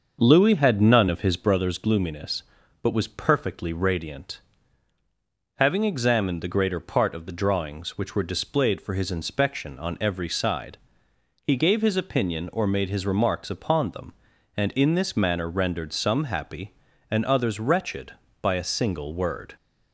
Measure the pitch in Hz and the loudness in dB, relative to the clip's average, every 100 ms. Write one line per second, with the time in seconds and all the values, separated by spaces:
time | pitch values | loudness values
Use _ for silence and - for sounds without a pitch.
0 | _ - 117 165 214 185 139 101 107 120 | _ 2 6 8 8 6 4 6 6 8
1 | 95 87 98 87 107 95 92 87 110 107 | 6 2 0 0 0 2 0 -2 0 2
2 | 87 76 78 - - _ _ _ 117 107 | 0 -6 -8 -8 -10 _ _ _ -2 0
3 | - - - 147 92 - 87 82 95 90 | -4 -4 0 0 -2 -6 -6 -2 0 0
4 | 80 71 - - _ _ _ _ _ _ | -4 -12 -14 -18 _ _ _ _ _ _
5 | _ _ _ _ _ _ 139 185 220 151 | _ _ _ _ _ _ 0 2 -2 0
6 | 120 117 98 85 90 98 95 87 - 131 | 2 2 2 -2 -2 0 0 -2 -2 0
7 | 104 82 85 87 101 95 76 76 87 - | 0 -2 -10 -2 0 0 -2 -10 -12 -8
8 | 92 104 85 90 - 143 127 95 - 95 | -4 -4 -2 -6 -4 0 0 -2 -4 -4
9 | 90 85 - - 139 - - 65 82 82 | -2 -4 -4 -2 -2 -2 -14 -8 -6 -2
10 | 107 92 85 - 110 80 - - _ _ | -4 -4 -6 -2 -2 -4 -8 -18 _ _
11 | _ _ _ _ - 131 160 214 220 185 | _ _ _ _ -2 0 2 2 2 0
12 | 180 139 92 80 87 113 101 101 95 98 | -2 -2 0 -2 -4 -2 0 0 0 -2
13 | 98 98 113 87 - - - 160 110 - | 0 2 0 0 -6 -10 -2 0 0 -8
14 | - _ _ _ _ - 104 127 143 170 | -16 _ _ _ _ -4 -2 2 2 2
15 | 190 - 90 87 85 90 92 85 80 - | 0 0 0 0 -2 -2 -2 -2 -6 -4
16 | 104 120 147 87 73 76 98 _ _ _ | -2 -2 -2 -6 -6 -12 -12 _ _ _
17 | _ 110 110 135 117 104 113 180 - 69 | _ -2 0 0 0 -2 0 0 -2 -12
18 | 65 - _ _ 101 92 87 - 120 80 | -14 -20 _ _ -2 -2 -4 -2 -2 -2
19 | 73 82 90 60 - - _ _ _ | -6 -4 -4 -4 -12 -20 _ _ _